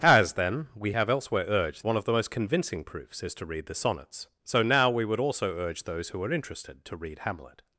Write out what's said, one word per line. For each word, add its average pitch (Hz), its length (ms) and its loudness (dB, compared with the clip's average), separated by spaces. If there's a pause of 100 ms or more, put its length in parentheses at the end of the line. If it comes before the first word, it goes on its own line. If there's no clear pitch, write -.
As, 117 300 8
then, 110 400 0
we 104 200 -2
have 110 180 2
elsewhere 117 360 0
urged 90 400 0
one 110 100 2
of 104 80 0
the 117 80 0
most 113 180 2
convincing 110 540 -2
proofs - 400 -12
is 85 120 -6
to 95 100 -10
read 80 200 -6
the - 80 -10
sonnets, - 540 -4 (160)
so 120 180 2
now 127 280 4
we 117 160 0
would 110 160 0
also 104 360 -2
urge 87 260 -4
those 85 260 -6
who 92 120 -6
are 113 100 -2
interested - 520 -8
to - 140 -10
read 80 220 -10
Hamlet. 73 420 -8 (160)